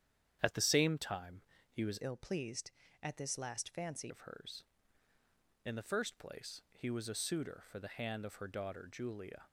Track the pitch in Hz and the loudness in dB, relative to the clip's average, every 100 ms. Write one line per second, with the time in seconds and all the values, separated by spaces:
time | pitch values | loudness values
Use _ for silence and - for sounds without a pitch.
0 | _ _ _ _ 113 - - 147 156 156 | _ _ _ _ 4 6 6 8 8 4
1 | - 95 90 92 - - _ - 110 98 | 0 -2 -2 -12 -16 -20 _ 0 2 2
2 | 131 123 - 185 120 127 - _ - - | -4 -4 -2 -2 0 -4 -6 _ -20 -8
3 | 156 147 139 - 127 117 - - 170 143 | -8 -4 -2 -2 -2 -2 -4 -2 -2 -2
4 | 120 - - - - - - _ _ _ | -6 -8 -10 -10 -10 -12 -14 _ _ _
5 | _ _ _ _ _ _ 123 113 - 202 | _ _ _ _ _ _ -2 -2 2 2
6 | 240 - - - - - _ - 123 117 | 2 -4 -10 -8 -8 -10 _ -2 0 2
7 | 110 104 - 170 135 - - 101 98 - | 0 0 2 2 0 -6 -8 -6 -6 -2
8 | 117 110 104 - 98 104 98 95 90 - | 0 0 -2 -4 -2 0 -2 -4 -8 -2
9 | 123 104 92 - - | -2 -2 -6 -8 -12